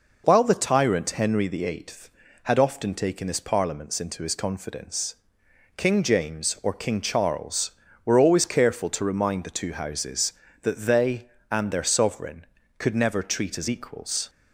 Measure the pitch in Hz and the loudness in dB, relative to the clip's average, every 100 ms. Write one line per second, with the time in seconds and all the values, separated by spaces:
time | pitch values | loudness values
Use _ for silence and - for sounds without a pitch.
0 | _ _ - 202 240 185 - 131 135 90 | _ _ 6 6 6 0 4 4 4 2
1 | 87 - 110 107 98 85 92 92 - - | -2 -2 0 2 0 -2 -4 -6 -12 -20
2 | - _ _ _ - 120 135 - 104 92 | -20 _ _ _ 0 4 4 2 -6 -2
3 | 98 92 92 85 - 104 92 73 76 - | -4 -4 -6 -6 -2 0 0 -4 -8 -8
4 | 85 - 80 - 98 95 - - - - | -8 -8 -6 -4 -4 -4 -8 -12 -10 -6
5 | - - _ _ _ _ _ - 180 208 | -8 -10 _ _ _ _ _ -2 2 2
6 | 151 104 78 80 78 - 101 - - 104 | 2 2 0 -6 -6 -2 -4 -4 -4 -2
7 | - 120 95 73 71 - - _ _ _ | -2 0 0 -2 -6 -6 -6 _ _ _
8 | - 120 147 175 - - 120 - 87 - | 4 6 8 6 2 4 2 2 -6 -4
9 | 98 98 101 95 85 - 90 82 76 76 | -2 0 0 -2 -6 -8 -8 -6 -8 -6
10 | 65 65 - _ _ _ 110 104 107 120 | -8 -4 -4 _ _ _ -4 -2 2 2
11 | 123 123 - _ _ 110 104 92 - - | 2 -2 -10 _ _ -2 -2 -2 0 2
12 | 107 - 80 82 - _ _ _ 127 113 | 2 0 -12 -14 -20 _ _ _ -2 2
13 | 117 101 90 - 98 - 85 123 - - | 0 0 -4 -4 -4 -4 -6 -6 -8 -14
14 | - - - _ _ | -6 -6 -6 _ _